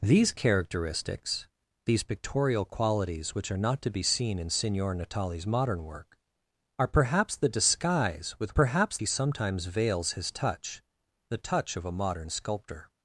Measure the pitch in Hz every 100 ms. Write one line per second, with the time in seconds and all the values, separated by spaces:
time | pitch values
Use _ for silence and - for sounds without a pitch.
0 | 101 185 226 - 123 98 87 90 82 78
1 | - - - - - _ _ _ - 113
2 | - 107 - 139 139 113 95 - 110 107
3 | 90 82 80 101 - 95 113 135 - 98
4 | 87 - 120 95 82 - 110 98 98 90
5 | 82 104 95 85 92 117 131 90 78 76
6 | - _ _ _ _ _ _ - 131 156
7 | 127 175 220 - 139 110 - - 170 175
8 | 104 78 - - 107 - 135 156 208 -
9 | 107 - 139 143 104 95 87 90 113 90
10 | 85 - 90 - 127 - - - _ _
11 | _ _ _ 117 - 180 - - 90 87
12 | 98 85 85 - - 104 - 80 - _